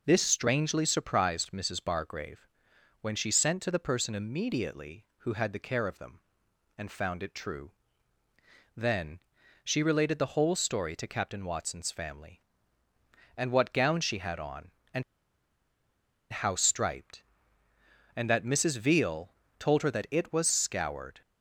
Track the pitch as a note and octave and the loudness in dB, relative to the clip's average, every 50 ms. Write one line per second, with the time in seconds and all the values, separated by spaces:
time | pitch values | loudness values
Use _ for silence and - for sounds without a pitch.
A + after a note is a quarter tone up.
0 | _ - E3 F#3+ - - - - - A#2+ B2+ D3 D#3 D3+ - D#3+ D#3 - - D#3 | _ 6 4 6 6 2 2 2 4 2 4 4 2 2 0 0 2 2 0 0
1 | - - - G#2+ F#2 F2+ E2+ D#2 - - - F#2+ F#2 - F2+ E2+ _ F#2+ F2 D#2+ | -2 2 2 4 4 4 2 -2 -4 -4 -4 -6 -4 -4 -6 -4 _ 0 -2 -2
2 | D#2 - - D#2 D2+ - - - - _ _ _ _ _ _ _ _ _ _ _ | -2 -4 -8 -8 -8 -10 -12 -18 -20 _ _ _ _ _ _ _ _ _ _ _
3 | - A2 G#2+ - - A2 G#2 - - D3 F3 F#3 - F#3 F3 F3 - - B2+ A#2+ | -6 -4 -2 -2 -2 2 2 4 4 4 0 0 -2 -2 -2 -2 0 0 0 0
4 | - - G#2+ G2+ G#2 A2 B2 D#3+ A3 B3+ A3 B2+ F#2+ - - D2 D2 D2+ D#2+ G#2+ | 0 -2 -4 -4 -4 -4 -4 -4 -2 -2 0 0 -2 -2 -6 -10 -14 -14 -14 -16
5 | _ _ _ _ - B2 G#2+ A#2 A2+ G#2 G2 G2+ - - C3 B2 A2 F#2+ - - | _ _ _ _ -6 -4 -2 -2 -2 -2 -4 -8 -6 -2 -2 -2 -2 -2 -6 -8
6 | C2+ B1 D2 - _ _ _ _ _ _ _ _ _ _ _ - G#2 G2+ - - | -16 -16 -16 -20 _ _ _ _ _ _ _ _ _ _ _ -10 -10 -10 -4 -4
7 | G2 F#2 F2 F2 G2 F2 _ - - G#2 D#2+ C#2+ C#2+ D2 _ _ _ _ _ _ | -2 -2 -2 -4 -6 -8 _ -8 -8 -6 -8 -8 -10 -14 _ _ _ _ _ _
8 | _ _ _ _ _ _ _ _ _ _ - - _ _ _ - A2 A#2+ A2+ F#2+ | _ _ _ _ _ _ _ _ _ _ -20 -20 _ _ _ -2 0 0 0 0
9 | E2 D2+ D#2+ - _ _ _ _ _ - - _ _ - - D3 D3+ D#3+ D#3 D3+ | -2 -6 -10 -16 _ _ _ _ _ -20 -20 _ _ -2 0 2 2 4 4 4
10 | D#3 D3+ D#3+ D3 C#3 B2+ - D3 D3+ E3 F3+ - - - C3+ G#2+ F2+ D#2 E2 - | 4 2 2 0 -2 0 2 2 2 2 2 0 0 0 0 0 -2 -2 -4 -8
11 | - - - A2+ G2 - A2 G2+ F#2+ F2+ E2+ D#2+ - - - F2 E2 - - - | -10 -6 -4 -4 -4 -4 -4 -8 -6 -4 -6 -4 -4 -6 -8 -6 -8 -8 -6 -6
12 | E2 D2+ C#2+ C#2+ D2+ F2 F2+ _ _ _ _ _ _ _ _ _ _ _ _ _ | -8 -8 -8 -12 -16 -20 -20 _ _ _ _ _ _ _ _ _ _ _ _ _
13 | _ _ _ - - _ _ - B2+ B2+ A#2+ B2+ B2 - - C3 B2+ C#3+ E3 E3+ | _ _ _ -20 -20 _ _ -4 -4 4 4 4 4 4 2 2 4 4 2 2
14 | E3 - A#2 F#2+ F2+ F2+ E2+ D2+ D2+ D2 C2+ C#2+ D#2+ F2+ _ _ _ _ - C3 | 0 -2 -4 -4 -4 -6 -6 -6 -8 -8 -10 -10 -14 -16 _ _ _ _ -6 -6
15 | C3 _ _ _ _ _ _ _ _ _ _ _ _ _ _ _ _ _ _ _ | -6 _ _ _ _ _ _ _ _ _ _ _ _ _ _ _ _ _ _ _
16 | _ _ _ _ _ _ - - - G#2 F#2 - - - - - A2+ F2 C#2+ C2+ | _ _ _ _ _ _ -8 -2 -2 0 0 2 2 2 2 2 -2 -2 -2 -6
17 | - _ - - _ _ _ _ _ _ _ _ _ _ _ _ _ _ - _ | -14 _ -20 -20 _ _ _ _ _ _ _ _ _ _ _ _ _ _ -20 _
18 | _ _ _ B2+ A#2+ A2+ A#2 A#2 G#2+ A#2+ C#3 C3 - E3+ C3+ A#2 G2+ C#3 E3+ E3 | _ _ _ -4 2 4 4 2 4 2 0 2 2 2 0 2 4 6 6 6
19 | A#2 E2+ D#2+ D#2 F2 - _ _ _ _ _ _ - D3+ D3 D3 - D3+ - G#2+ | 4 2 0 -4 -8 -12 _ _ _ _ _ _ 2 4 4 4 4 0 -2 -2
20 | G2 - C#3 E3 F3 - - D#3+ E3 - - - - - - F#2+ D#2+ D2+ C#2+ C#2 | -4 0 -2 -2 -2 0 -2 0 2 2 2 2 0 0 -2 -2 -2 -2 -4 -8
21 | C2 C2 - - _ _ _ _ | -12 -14 -16 -20 _ _ _ _